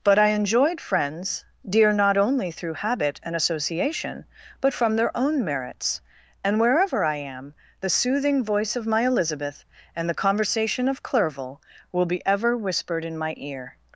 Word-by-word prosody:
But 200 -1 +6
I 210 0 +7
enjoyed 235 - +2
friends, 180 0 -2 0.2
dear 210 +2 +5
not 200 -1 +3
only 205 -1 +2
through 165 0 -6
habit 160 -5 -1
and 170 - -6
association, 165 - -1 0.3
but 270 0 +2
from 230 -3 +1
their 225 +1 +1
own 275 +1 +1
merits; 140 -5 -3 0.4
and 205 +2 +2
wherever 250 - +3
I 155 -1 0
am, 140 0 -10 0.3
the 190 - -2
soothing 275 - +2
voice 210 +1 0
of 235 -2 -4
my 225 +2 +2
Elizabeth, 155 - -1 0.3
and 170 0 -3
the 170 - -1
conversation 215 +4 +1
of 270 0 -2
Clerval, 140 - -2 0.3
will 180 -1 +1
be 180 +1 -3
ever 230 +5 +2
whispered 175 -5 -2
in 165 0 -6
my 160 0 -3
ear. 135 -3 -9
200 Hz, 165 wpm, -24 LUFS, 160-235 Hz, 0.4 s, I